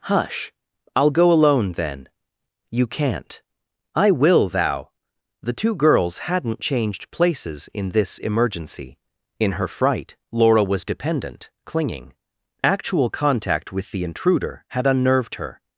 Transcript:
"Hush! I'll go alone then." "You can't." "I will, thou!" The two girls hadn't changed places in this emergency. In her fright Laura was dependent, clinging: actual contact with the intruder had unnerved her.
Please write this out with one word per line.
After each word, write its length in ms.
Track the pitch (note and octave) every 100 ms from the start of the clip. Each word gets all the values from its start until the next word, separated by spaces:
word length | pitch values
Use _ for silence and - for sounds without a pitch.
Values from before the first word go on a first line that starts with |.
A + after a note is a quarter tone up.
"Hush! 500 | - G3 F#2 - - _ _ _ _
I'll 160 | B2 D3
go 200 | D3 F3
alone 420 | E3 D3+ C#3 G2
then." 360 | E2+ D#2 C#2 C2+ _ _ _ _ _ _
"You 160 | A#2 A#2+
can't." 540 | - D3 E2 - - _ _ _ _ _
"I 160 | - G#3
will, 380 | D3 D3+ F3 F#2+
thou!" 420 | F#2 E2 C#2+ - _ _ _ _ _
The 120 | A2
two 220 | A#2+ A3+
girls 440 | F#3 D3+ B2 F2 -
hadn't 400 | - F3+ B2+ A2
changed 520 | - C3 G#2+ G2+ -
places 580 | - F3 D3+ E2 D2+ -
in 160 | - F#2+
this 300 | G#2 G2 -
emergency. 760 | - G#2+ A#2+ F2+ D#2 - C2 - _ _ _ _
In 140 | G#2
her 140 | F2 F#2+
fright 480 | - C3 G#2+ - - _
Laura 320 | A2+ A2+ A2
was 200 | G2 G2
dependent, 640 | - F#2 D3 D#3+ D2 A#1+ - _
clinging: 480 | - E3 C#3+ C#2+ B1+ _ _ _ _ _
actual 460 | C#3 G3 - F3 A#2+
contact 640 | - D3 B2 G2+ D#2 -
with 200 | F#2+ -
the 120 | F#2+
intruder 600 | E2+ E2+ F3+ E3 E2 C#2 _
had 160 | B2+
unnerved 500 | C3 C3 B2+ C3 A#2+
her. 260 | - C#2+ - _